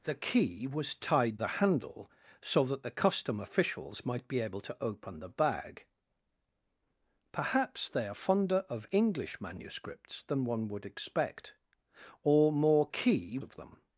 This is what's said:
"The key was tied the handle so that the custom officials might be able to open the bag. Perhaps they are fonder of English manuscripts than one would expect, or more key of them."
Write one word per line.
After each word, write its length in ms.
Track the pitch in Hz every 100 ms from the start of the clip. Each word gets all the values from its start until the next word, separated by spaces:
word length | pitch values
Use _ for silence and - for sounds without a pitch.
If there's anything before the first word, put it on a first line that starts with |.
"The 120 | -
key 520 | 143 - 247 131 90 131
was 280 | 147 143
tied 460 | - - 147 120 110
the 120 | 104 -
handle 500 | 202 151 - - - _ - -
so 220 | - 160 131
that 180 | 135
the 80 | 120
custom 480 | - 196 - - 107
officials 640 | 98 - - - 73 - 127
might 220 | 123 _
be 120 | 127
able 220 | 110 98
to 160 | - -
open 380 | 117 101 - 80
the 100 | 92
bag. 560 | - 151 98 90 90 _ _ _ _ _ _ _ _ _ _ _ _ _ _ _
Perhaps 580 | - 139 262 262 - -
they 180 | 135 107
are 60 |
fonder 520 | 104 - 196 190 190 -
of 180 | 117 107
English 500 | 196 226 160 82 -
manuscripts 800 | 95 90 - - 85 - - -
than 220 | - 139 123
one 220 | 113 110
would 180 | 101 101
expect, 680 | - - 170 143 - - - _ _ _ - - -
or 300 | 147 151 151
more 360 | 147 151 151 143
key 520 | - 247 165 87 127
of 140 | 113 -
them." 240 | 71 - _